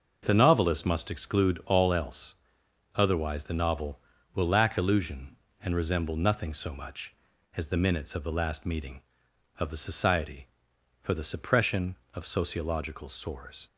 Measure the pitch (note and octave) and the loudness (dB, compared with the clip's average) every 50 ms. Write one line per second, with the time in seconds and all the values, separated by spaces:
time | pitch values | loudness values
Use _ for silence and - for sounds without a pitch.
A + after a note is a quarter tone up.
0 | _ _ _ _ - - G2+ G#2 B2 D3+ E3 A#2+ F#2+ E2+ E2 - - F2+ E2+ D#2 | _ _ _ _ 0 2 6 6 8 8 8 6 4 2 2 0 0 0 0 0
1 | - - E2+ - - - - G2+ G2 F#2 F2+ - - - G2 F#2 F#2 F2+ F2 E2+ | -2 -6 -6 -8 -6 0 2 4 4 4 2 -2 0 2 4 4 6 4 2 0
2 | D2 - - - - - - _ _ _ _ _ _ _ _ _ _ _ _ - | 0 -4 -8 -10 -10 -10 -12 _ _ _ _ _ _ _ _ _ _ _ _ 2
3 | G2+ F#2+ F#2+ D#2+ D#2 D2+ D2+ D2+ - - F2 E2 E2+ E2 D#2+ D2 D#2 D2 C#2+ _ | 2 2 2 0 0 -2 -4 -4 -4 -4 -2 0 2 0 0 -2 -4 -8 -8 _
4 | _ _ _ _ _ _ _ F#2+ F2+ E2+ F#2 G#2+ A2 A2 - G2+ F2+ F#2+ G#2 G#2 | _ _ _ _ _ _ _ -2 0 4 4 4 4 2 2 0 2 2 2 0
5 | F2 D2 C#2 C2+ C2+ C#2 - _ _ _ _ _ - F#2 F2 F2 E2 D#2+ F2+ F2 | 0 -2 -8 -10 -12 -14 -18 _ _ _ _ _ -4 -2 0 0 0 0 0 0
6 | E2 D#2 D#2+ D#2+ E2+ G#2 G#2 - - D#2+ D2 - - E2+ C#2+ C2+ - - - - | 0 -2 -2 2 2 2 2 0 -4 -6 -6 -6 -6 -8 -8 -8 -12 -12 -12 -14
7 | - - _ _ _ _ _ _ _ _ _ - E2+ - F#2 E2+ F2+ F#2+ F2 D#2 | -14 -16 _ _ _ _ _ _ _ _ _ -6 -2 0 2 2 4 4 2 0
8 | D2 - - - D2 E2 D#2+ E2 E2 D#2+ D#2+ - - F#2 E2 D#2+ D2 C2+ B1+ - | -2 -6 -6 -6 -4 -2 -2 0 0 -2 -4 -4 -4 -4 -4 -4 -6 -8 -12 -14
9 | _ _ _ _ _ _ _ _ _ _ _ - E2+ D2+ D#2+ D#2 - - F#2 - | _ _ _ _ _ _ _ _ _ _ _ -6 -4 -4 -4 -6 -6 -4 -4 0
10 | - G2 F2+ E2 D2 - C2+ C2+ - _ _ _ _ _ _ _ _ _ _ _ | 2 2 2 2 0 -6 -10 -16 -18 _ _ _ _ _ _ _ _ _ _ _
11 | _ - F#2 D#2 D#2 - - D#2+ - - B2+ A#2+ A2 - - F#2+ F2+ F#2 F#2 _ | _ -4 -2 -2 -2 -6 -6 -6 0 2 2 2 4 2 -2 -2 -2 -4 -6 _
12 | _ _ - - D#2 - - G2 E2+ - - F2 D2+ D#2+ E2 D#2+ D2 D#2 D2+ - | _ _ -12 -10 -8 -2 -2 -2 -2 0 -2 -4 -2 -2 -2 -4 -4 -6 -10 -12
13 | - - - - - - D2 C2+ - - - - - _ _ | -12 -12 -10 -8 -8 -8 -10 -10 -14 -16 -16 -16 -16 _ _